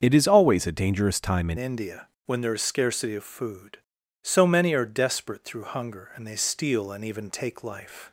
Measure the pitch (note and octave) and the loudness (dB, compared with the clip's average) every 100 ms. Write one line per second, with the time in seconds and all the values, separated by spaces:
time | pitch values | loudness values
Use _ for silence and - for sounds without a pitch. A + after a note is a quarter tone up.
0 | B2 D3 E3 G#3 E3 F2+ F#2 D#2+ F#2+ F#2+ | 6 4 8 8 8 4 0 -2 0 2
1 | G2+ - - F2+ E2+ E2 B2+ B2 G2 F2+ | 0 0 -2 0 0 -4 -6 -6 -8 -12
2 | - _ - B2 A#2 G#2+ - - B2 - | -20 _ -6 -4 -2 -2 -4 0 0 0
3 | A#2 G#2 - - A#2 F#2+ G2+ - _ _ | -6 -6 -10 -8 -8 -8 -18 -20 _ _
4 | _ _ - - F3+ F3 F3 D3 A2+ G#2+ | _ _ 0 4 6 6 4 0 0 0
5 | B2+ - - G2+ - A#2 G2+ C3+ A#2+ G2 | 0 -2 -8 -12 -12 -12 -8 -8 -8 -12
6 | F2+ - A2 G#2+ - - D3 A#2 G2 G2+ | -18 -14 -10 -6 -4 -2 0 0 -2 -8
7 | A2 G#2+ G#2 - B2 - A#2 G2 - - | -8 -8 -10 -8 -8 -8 -12 -12 -16 -20
8 | - | -20